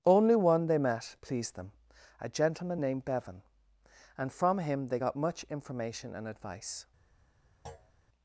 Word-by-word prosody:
Only 210 +6 +9
one 165 -6 +6
they 160 -2 +4
met 125 -3 -1
pleased 120 -5 -4
them: 90 +3 -13 0.5
a 115 - -6
gentleman 160 +6 0
named 130 -2 -1
Bevan, 110 -8 -4 0.7
and 130 0 -4
from 185 +1 +3
him 140 -5 -2
they 125 0 -2
got 130 +2 -1
much 160 +4 -2
information 125 -5 -7
and 110 +1 -9
advice. 110 0 -9
135 Hz, 140 wpm, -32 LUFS, 120-165 Hz, 0.7 s, Only